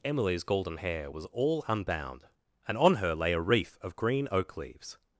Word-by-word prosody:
Emily's 95 - 0
golden 95 -3 -1
hair 80 -5 -5
was 80 +2 -10
all 150 +5 0
unbound, 85 - -3 0.4
and - - -1
on - - +7
her 80 - 0
lay 80 +2 +1
a 85 - +1
wreath 85 -1 +2
of 90 -2 -10
green 135 +5 0
oak 95 -1 -1
leaves. - - -12
90 Hz, 185 wpm, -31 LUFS, 80-115 Hz, 0.4 s, on